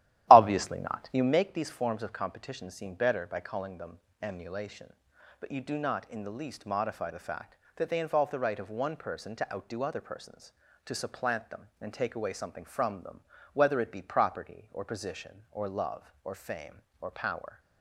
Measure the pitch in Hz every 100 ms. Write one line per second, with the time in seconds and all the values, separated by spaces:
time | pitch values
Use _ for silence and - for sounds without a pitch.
0 | _ _ - 120 104 98 - 90 92 -
1 | - 131 127 156 196 170 147 - 120 107
2 | 104 - 95 95 - 131 90 - 98 90
3 | 120 107 87 92 - 104 95 87 85 87
4 | _ _ 104 90 85 95 104 - - -
5 | _ - - - - 139 127 147 147 104
6 | - 113 101 113 151 - 101 98 98 -
7 | 85 85 - 80 - - _ - 165 165
8 | 160 151 139 135 120 101 101 107 143 160
9 | - 82 92 110 - 101 - 117 139 110
10 | - - - - - _ _ - - 117
11 | 117 - 123 113 - - 101 _ 107 -
12 | 120 117 104 92 95 92 90 - 117 98
13 | - - _ - - 135 143 139 110 98
14 | - - 101 - - 87 - - 101 107
15 | 101 - - 101 - 104 101 98 80 -
16 | - _ - 95 - 92 73 104 _ _
17 | 90 - 107 85 - - _ _